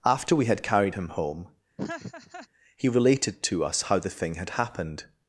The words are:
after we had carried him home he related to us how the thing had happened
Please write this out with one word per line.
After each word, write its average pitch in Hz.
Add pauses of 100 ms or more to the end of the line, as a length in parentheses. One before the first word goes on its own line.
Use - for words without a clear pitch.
after 131
we 139
had 110
carried 101
him 90
home 80 (1300)
he 135
related 123
to 85
us 73
how 98
the 92
thing 82
had 87
happened 80 (240)